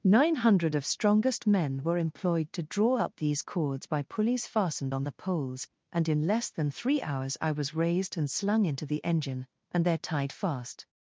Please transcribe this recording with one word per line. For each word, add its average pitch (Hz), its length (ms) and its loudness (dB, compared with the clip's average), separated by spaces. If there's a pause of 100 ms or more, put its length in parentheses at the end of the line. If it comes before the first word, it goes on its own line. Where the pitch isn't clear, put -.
Nine 247 320 6
hundred 196 380 4
of 147 100 0
strongest 214 600 0
men 147 380 2
were 170 160 0
employed 165 540 0
to 165 100 -4
draw 226 340 0
up 202 200 -2
these 147 260 0
cords 143 420 -2
by 147 160 -2
pulleys 233 460 -2
fastened 147 480 -2
on 135 100 -2
the 135 80 -4
poles, 139 560 -4 (240)
and 165 160 0
in 151 180 2
less 226 240 0
than 147 220 -2
three 285 300 -2
hours 135 400 -4
I 156 100 0
was 147 220 -4
raised 170 420 0
and 151 140 0
slung 208 340 0
into 147 220 -2
the 151 180 -2
engine, 139 420 -2 (260)
and 170 140 2
there 165 120 2
tied 139 340 -4
fast. 131 540 -6 (240)